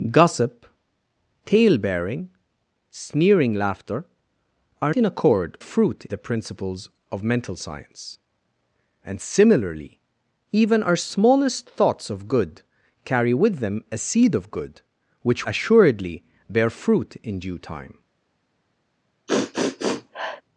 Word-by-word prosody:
Gossip, 125 -5 +3 0.8
tale 210 -4 +5
bearing, 90 -2 -4 0.6
sneering 155 - +2
laughter, 100 -1 -4 0.7
are 145 +3 0
in 230 - +3
accord 190 - +1
fruit 220 -5 -1
the 100 - -7
principles 105 -4 -7 0.2
of 100 -2 -8
Mental 120 -4 -2
Science; - - -13 0.8
and 95 0 -10
similarly 95 - +2 0.5
even 220 +1 +3
our 175 - +3
smallest 245 +8 +2
thoughts 205 - 0
of 100 -2 -10
good - - -2 0.4
carry 120 -1 +1
with 200 - +2
them 110 -2 -5
a 110 - -7
seed 235 - +3
of - - -7
good - - -10 0.4
which - - 0
assuredly 110 - +3 0.2
bear 115 +3 +1
fruit 210 - -1
in 105 -6 -7
due 90 -1 -9
time. - - -15
120 Hz, 105 wpm, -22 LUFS, -, 0.8 s, tale